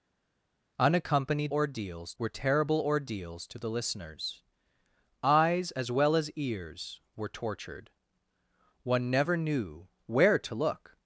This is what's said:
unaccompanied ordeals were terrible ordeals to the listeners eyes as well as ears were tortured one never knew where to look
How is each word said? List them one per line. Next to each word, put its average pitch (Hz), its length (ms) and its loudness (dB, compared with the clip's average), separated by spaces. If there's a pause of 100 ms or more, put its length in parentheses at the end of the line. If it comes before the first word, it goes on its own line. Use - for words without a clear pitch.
(760)
unaccompanied 147 760 2
ordeals 117 720 -4
were 113 100 -2
terrible 147 520 0
ordeals 110 680 -4
to - 100 -14
the 113 120 -4
listeners 95 760 -6 (760)
eyes 165 520 4
as 123 180 -4
well 143 240 4
as 156 220 0
ears 104 640 -6 (160)
were 107 120 -4
tortured - 640 -8 (920)
one 123 260 2
never 143 260 2
knew 113 520 -2 (180)
where 156 320 6
to - 160 -6
look - 380 -2 (140)